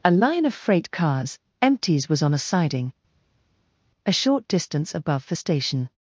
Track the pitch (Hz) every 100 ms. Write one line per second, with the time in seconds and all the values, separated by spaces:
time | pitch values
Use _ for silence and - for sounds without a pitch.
0 | 180 175 247 349 302 - - 185 - -
1 | 165 135 139 - _ _ 262 269 - 147
2 | 135 151 147 143 - 185 156 135 127 _
3 | _ _ _ _ _ _ _ _ _ _
4 | - 180 269 277 - 185 - 147 156 151
5 | 151 139 - 175 - 151 - 135 127 _